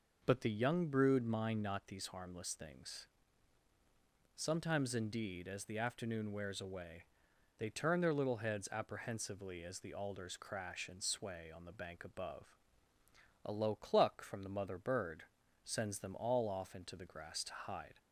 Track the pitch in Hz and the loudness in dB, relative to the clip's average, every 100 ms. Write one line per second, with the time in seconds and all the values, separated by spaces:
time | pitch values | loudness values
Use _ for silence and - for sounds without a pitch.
0 | _ _ - 127 120 104 127 175 165 139 | _ _ 2 4 2 2 2 4 2 6
1 | 135 135 117 110 113 110 104 98 - 98 | 6 6 4 2 2 0 0 -2 -4 -10
2 | - 92 90 87 82 - 80 65 - - | -8 -8 -8 -6 -6 -6 -8 -10 -12 -12
3 | - _ _ _ _ _ _ _ _ _ | -14 _ _ _ _ _ _ _ _ _
4 | _ _ _ - - 165 160 156 131 120 | _ _ _ -6 0 0 4 4 4 2
5 | 110 113 107 90 90 98 - 107 120 - | 2 0 -2 -4 -6 -6 -4 0 -2 -2
6 | 117 113 107 104 101 95 98 92 85 85 | -2 0 -2 -2 -4 -4 -6 -6 -8 -12
7 | - _ _ _ _ _ 110 - 151 175 | -18 _ _ _ _ _ -4 0 2 4
8 | 170 143 135 113 110 104 - 110 110 104 | 4 4 2 2 0 0 -2 -4 -4 -6
9 | - 113 - 95 98 87 85 92 101 78 | -4 -4 -4 -6 -6 -6 -6 -8 -8 -4
10 | 101 98 90 - - 101 90 90 - 92 | -4 -4 -8 -8 -6 -6 -4 -6 -6 -4
11 | - - 104 85 82 82 87 85 87 87 | -2 -2 -4 -6 -10 -12 -12 -8 -8 -8
12 | 92 - 87 67 - - _ _ _ _ | -12 -6 -6 -6 -12 -20 _ _ _ _
13 | _ - - _ - 104 107 104 - 214 | _ -20 -20 _ -6 2 2 2 6 8
14 | 127 - - 101 95 101 95 90 - 127 | 8 6 -8 -6 -2 -2 -2 -2 2 2
15 | 87 80 - _ _ _ - - 107 98 | 2 -6 -14 _ _ _ -4 0 0 -2
16 | 98 95 117 127 110 95 92 92 87 90 | -6 -2 2 4 4 0 -4 -8 -10 -10
17 | 90 - 78 - - - - 90 73 - | -10 -10 -8 -6 -6 -8 -4 -6 -6 -16
18 | _ | _